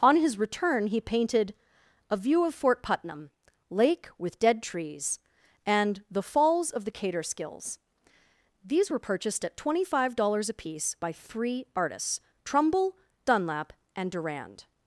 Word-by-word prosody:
On 260 +4 +10
his 320 -10 +3
return, 220 - +1
he 225 +2 +1
painted 225 -2 +1 0.6
"A 210 - +1
View 295 - +4
of 330 -4 0
Fort 250 -2 +3
Putnam," 165 -6 -3 0.4
"Lake 245 - +3
with 175 0 -6
dead 230 0 +5
trees," 150 -7 -3 0.4
and 205 -1 +2
"The 200 0 -2
Falls 315 - +4
of 240 -4 -5
the 220 - -4
Caterskills." 180 -7 -5 0.9
These 380 +7 +3
were 275 -6 -1
purchased 200 -2 -2
at 175 - -8
twenty 315 +5 +1
five 265 -8 +1
dollars 210 -1 +2
apiece 155 -8 -3
by 170 0 -3
three 240 +8 -5
artists, - - -1 0.2
Trumbull, 365 +7 +3 0.3
Dunlap, 170 - +1 0.2
and 185 -1 -4
Durand. 150 - -7
220 Hz, 140 wpm, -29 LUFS, 185-275 Hz, 0.9 s, On